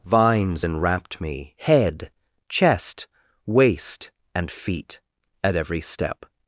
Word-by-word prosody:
Vines 110 -7 +3
enwrapped 90 +2 -2
me, 75 -1 -9
head, 115 - +2 0.4
chest, - - +3 0.4
waist, 120 - +3 0.2
and 90 -2 -3
feet, - - -7 0.4
at 95 -2 +1
every 80 0 -3
step. 75 - 0
90 Hz, 100 wpm, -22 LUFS, 80-110 Hz, 0.4 s, Vines